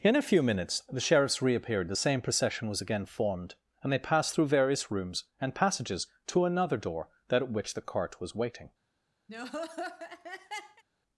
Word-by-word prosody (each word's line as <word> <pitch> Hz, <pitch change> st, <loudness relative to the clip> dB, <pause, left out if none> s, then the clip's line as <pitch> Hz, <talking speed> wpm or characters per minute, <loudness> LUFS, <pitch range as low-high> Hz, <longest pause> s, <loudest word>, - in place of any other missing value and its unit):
In 210 Hz, +3 st, +7 dB
a 295 Hz, -, +5 dB
few 205 Hz, -10 st, +5 dB
minutes 105 Hz, -, +1 dB
the 125 Hz, -2 st, -2 dB
sheriffs 140 Hz, -2 st, +5 dB
reappeared, 115 Hz, -7 st, +1 dB
the 95 Hz, -, -4 dB
same 135 Hz, +5 st, +2 dB
procession 115 Hz, -2 st, +1 dB
was 100 Hz, -, -1 dB
again 105 Hz, -3 st, -2 dB
formed, 90 Hz, -3 st, -4 dB, 0.3 s
and 135 Hz, -, -2 dB
they 135 Hz, -, +4 dB
passed 155 Hz, +4 st, +2 dB
through 165 Hz, -, +3 dB
various 140 Hz, -3 st, +3 dB
rooms 90 Hz, -4 st, -3 dB, 0.2 s
and 130 Hz, -1 st, -3 dB
passages 195 Hz, 0 st, +1 dB, 0.2 s
to 180 Hz, -1 st, +4 dB
another 180 Hz, -4 st, +1 dB
door 80 Hz, -8 st, -6 dB, 0.2 s
that 125 Hz, +1 st, +4 dB
at 130 Hz, -, -5 dB
which 110 Hz, -2 st, -3 dB
the -, -, -7 dB
cart -, -, -5 dB
was -, -, -8 dB
waiting. 120 Hz, +2 st, -5 dB
125 Hz, 165 wpm, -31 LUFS, 105-150 Hz, 0.3 s, In